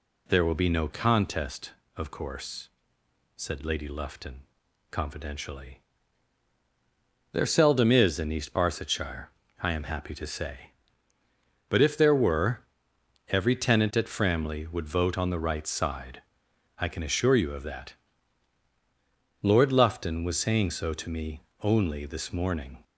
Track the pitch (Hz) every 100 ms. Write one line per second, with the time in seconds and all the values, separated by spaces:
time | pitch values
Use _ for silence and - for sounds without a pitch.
0 | _ _ _ 92 82 82 92 82 78 -
1 | 117 113 95 82 69 - - _ _ -
2 | 78 - 73 65 - - - _ _ _
3 | _ _ _ - - 71 78 78 71 71
4 | 67 - - 67 - _ _ _ _ -
5 | 73 73 76 71 - 69 67 64 _ _
6 | _ _ _ _ _ _ _ _ _ _
7 | _ _ _ - - - 151 127 113 127
8 | 98 76 78 80 - - 87 - - -
9 | 71 - - _ _ _ 90 80 73 78
10 | - 80 76 - 71 67 - _ _ _
11 | _ _ _ _ _ _ _ 104 147 -
12 | 151 143 107 80 98 123 _ _ _ _
13 | _ _ - 98 101 127 - 110 107 117
14 | 110 - 98 85 78 76 80 85 76 87
15 | 90 90 90 87 80 78 - - 78 67
16 | 65 - _ _ _ _ _ - 85 -
17 | 76 - 123 131 76 71 69 65 - -
18 | _ _ _ _ _ _ _ _ _ _
19 | _ _ _ _ 101 107 139 127 117 -
20 | 85 82 87 87 - 113 95 - 82 78
21 | - 80 78 76 _ _ 104 110 90 73
22 | 73 78 - 87 92 82 67 64 _